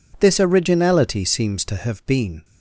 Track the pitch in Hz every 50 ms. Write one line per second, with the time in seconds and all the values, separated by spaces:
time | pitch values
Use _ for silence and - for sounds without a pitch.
0 | _ _ - - - 196 180 - 196 180 180 190 165 175 175 170 170 180 185 170
1 | 123 - - 104 92 - - - 113 104 98 95 - - 104 95 - 120 107 -
2 | _ - 135 131 117 92 82 82 - _ _ _